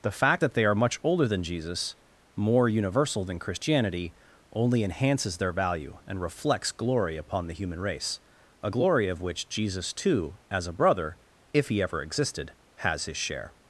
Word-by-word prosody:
The 105 - -1
fact 135 - +4
that 155 -7 +2
they 115 - +4
are 105 -1 +5
much 120 +2 +2
older 160 -3 +4
than 100 -5 -1
Jesus, 85 0 -4 0.4
more 120 +4 +5
universal 110 +2 +1
than 90 -2 -6
Christianity, 95 - 0 0.4
only 120 +1 +3
enhances 110 -2 +1
their 95 -2 0
value 90 -5 -2
and 95 -2 -7
reflects 85 - 0
glory 115 -9 0
upon 90 +2 -4
the 85 - -8
human 90 -2 -7
race, 100 0 -2 0.4
a - - -2
glory 100 - +4
of 90 -2 -4
which 90 -1 -4
Jesus, 100 -4 -2
too, - - 0 0.2
as 95 -3 -1
a 85 - -7
brother, - - +3 0.4
if 145 -1 +4
he 105 -4 +1
ever 95 - -1
existed, - - -2 0.3
has - - 0
his - - -7
share. - - -4
100 Hz, 175 wpm, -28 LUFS, 90-120 Hz, 0.4 s, are